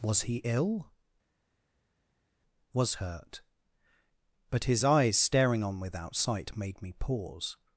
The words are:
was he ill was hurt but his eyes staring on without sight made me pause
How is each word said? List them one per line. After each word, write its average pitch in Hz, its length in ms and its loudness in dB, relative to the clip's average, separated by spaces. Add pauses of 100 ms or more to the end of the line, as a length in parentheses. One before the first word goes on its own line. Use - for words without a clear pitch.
was 107 220 0
he 120 200 -4
ill 151 500 -2 (1800)
was 123 220 2
hurt - 480 -10 (1080)
but 120 140 0
his 120 180 2
eyes 135 340 6
staring 123 460 4
on 98 160 -2
without 90 380 -8
sight - 400 -4
made 98 260 -6
me 92 160 -10
pause 92 580 -4 (200)